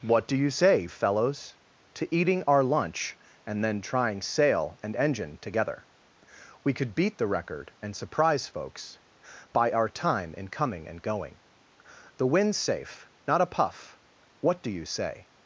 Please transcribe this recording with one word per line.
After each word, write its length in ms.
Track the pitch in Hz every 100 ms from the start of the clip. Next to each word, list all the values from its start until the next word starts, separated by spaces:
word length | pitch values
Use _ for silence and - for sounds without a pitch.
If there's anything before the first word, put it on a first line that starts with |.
"What 240 | 113 113 -
do 80 |
you 140 | 135 143
say, 380 | - 180 151 85
fellows, 680 | - 104 104 123 143 - - _ _ _
to 140 | - 156
eating 280 | 170 175 185 160
our 160 | 143
lunch 560 | 131 147 92 - - - - -
and 180 | - 104
then 180 | 110 104
trying 420 | - 127 120 98
sail 560 | - - 147 98 76 -
and 140 | 107
engine 420 | 120 147 110 80 76
together? 480 | 107 110 110 - - _ _ _ - - - -
We 100 | 143
could 240 | 127 127
beat 240 | 101 202 -
the 100 | 110
record 460 | 90 - 78 67 _
and 160 | 104 101
surprise 500 | 110 - 160 147 -
folks 520 | - 69 - - - _ _ - - -
by 180 | 123 117
our 180 | 113 110
time 460 | - 170 117 85
in 140 | 80 95
coming 380 | - 143 87 78
and 140 | 85
going. 380 | 113 107 76 - _ _ _ _ - - - -
The 80 | 127
wind's 320 | 170 208 196
safe; 500 | - 85 67 - - _ -
not 140 | 165
a 60 | 175
puff! 520 | - 123 - - - _ _ _ _
What 200 | 151 180
do 80 | 117
you 160 | 92
say?" 440 | 78 - 90 - - _